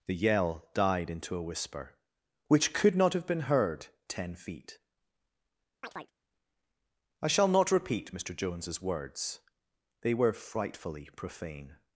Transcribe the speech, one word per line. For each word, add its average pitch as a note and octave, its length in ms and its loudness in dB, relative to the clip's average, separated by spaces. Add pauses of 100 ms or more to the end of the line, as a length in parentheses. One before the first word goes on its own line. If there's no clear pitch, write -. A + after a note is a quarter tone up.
The G2 80 -2
yell F2+ 580 2
died F#2 380 2
into E2 240 -6
a F2 60 -4
whisper D#2+ 560 -8 (500)
which D3+ 260 4
could G3 240 4
not F#3 160 6
have F3 120 -4
been D#3+ 260 -2
heard G2 360 2 (220)
ten F2 260 -6
feet. - 420 -14 (2500)
I D#3 80 0
shall G3 180 6
not F#3+ 240 4
repeat F3 420 0
Mister F#2 220 -8
Jones's F2 480 -4
words. D#2+ 600 -6 (600)
They A#2 140 2
were A#2 180 4
frightfully F2 840 -8
profane. D2 600 -10 (200)